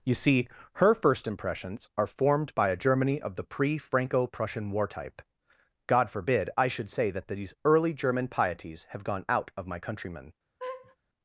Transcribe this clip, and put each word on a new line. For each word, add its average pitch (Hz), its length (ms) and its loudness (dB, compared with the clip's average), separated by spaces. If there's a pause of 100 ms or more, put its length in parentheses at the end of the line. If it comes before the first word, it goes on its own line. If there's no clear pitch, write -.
You 123 120 2
see, 127 320 2 (300)
her 208 180 6
first - 320 2
impressions 95 680 -6
are 107 120 0
formed 143 480 0
by 101 160 4
a 92 60 -2
Germany 131 440 2
of 101 140 -8
the - 80 -8
pre 147 340 -2
Franco 127 480 0
Prussian 107 460 -6
War 101 160 0
type. - 340 -10 (640)
God 123 240 4
forbid 101 480 0
I 131 120 4
should 110 200 -6
say 113 220 0
that 92 160 -8
these 98 260 -8 (100)
early 160 300 4
German 127 340 0
pieties 87 580 -2 (100)
have 101 80 -10
gone 98 260 -4
out 117 260 -2
of 92 120 -10
my 87 100 -4
countrymen 87 560 -8 (920)